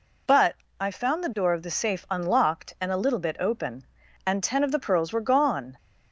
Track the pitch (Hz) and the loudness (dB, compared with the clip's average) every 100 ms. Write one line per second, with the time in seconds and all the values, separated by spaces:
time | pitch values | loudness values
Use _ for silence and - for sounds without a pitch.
0 | _ _ - 277 185 - _ _ 196 - | _ _ 4 4 4 0 _ _ -6 -2
1 | 247 330 349 214 180 170 170 - 220 190 | -2 -2 -2 0 0 0 -2 -4 -2 -4
2 | - 180 175 247 165 165 - - 185 190 | -4 -4 2 4 2 0 -12 -8 -4 0
3 | 254 233 160 - 185 240 139 120 - _ | 0 0 -4 -2 -4 -2 -6 -8 -18 _
4 | _ - - 196 - 269 285 277 - 180 | _ -6 -2 -2 -2 -2 0 -2 0 0
5 | 160 226 220 262 294 160 123 127 _ _ | 0 -4 2 2 2 -2 -6 -16 _ _
6 | _ | _